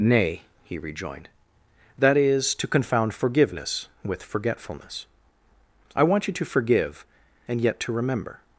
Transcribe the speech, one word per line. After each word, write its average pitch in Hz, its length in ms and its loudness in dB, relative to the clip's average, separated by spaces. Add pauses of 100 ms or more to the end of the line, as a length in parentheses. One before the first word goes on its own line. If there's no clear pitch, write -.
"Nay," 104 420 2 (180)
he 85 160 -10
rejoined, 78 500 -12 (680)
"that 135 180 4
is 135 400 2
to - 120 -6
confound 117 460 0
forgiveness 123 760 0 (120)
with 95 220 -6
forgetfulness. - 840 -8 (880)
I 143 100 4
want 196 220 2
you 202 100 -2
to - 100 -4
forgive 110 600 0 (440)
and 120 100 -2
yet 113 220 0
to 123 100 -6
remember." 117 480 -4 (180)